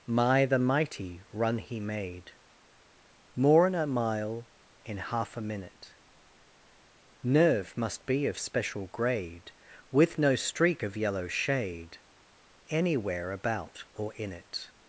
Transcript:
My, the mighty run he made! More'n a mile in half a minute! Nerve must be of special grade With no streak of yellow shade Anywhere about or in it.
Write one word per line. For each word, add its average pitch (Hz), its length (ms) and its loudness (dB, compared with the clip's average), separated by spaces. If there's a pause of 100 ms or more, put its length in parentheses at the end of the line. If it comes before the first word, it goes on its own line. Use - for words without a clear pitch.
My, 123 380 4
the 127 140 4
mighty 127 600 0 (100)
run 113 280 0
he 113 200 -8
made! 104 520 -6 (1040)
More'n 156 400 6
a 160 100 0
mile 113 600 -2 (360)
in 104 140 -8
half 110 400 -4
a 117 40 -6
minute! 104 540 -10 (1300)
Nerve 131 540 2
must 113 280 -4
be 139 200 0
of 101 140 -2
special 107 480 -4
grade 95 640 -4 (400)
With 160 260 6
no 143 180 4
streak - 480 0
of 101 140 -4
yellow 101 320 -2
shade 90 680 -4 (720)
Anywhere 104 600 -2
about 98 520 -4 (100)
or 107 200 -6
in 104 180 -8
it. - 380 -12 (180)